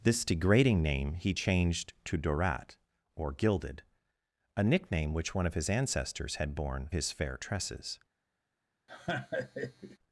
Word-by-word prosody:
This 115 +1 +4
degrading 100 +4 +6
name 70 -2 0
he 90 +3 -1
changed 90 -3 +1
to - - -1
Dorat, 75 -4 -1 0.4
or 75 -4 -4
gilded, 100 +6 0 0.7
a 100 - +1
nickname 100 - +2
which 80 +3 -3
one 95 -2 +1
of 85 - -1
his 80 - -1
ancestors 130 +6 -1
had 75 -2 -3
borne 65 -4 -5
his - - -1
fair 65 - -4
tresses. - - -5
85 Hz, 125 wpm, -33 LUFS, 75-100 Hz, 0.7 s, degrading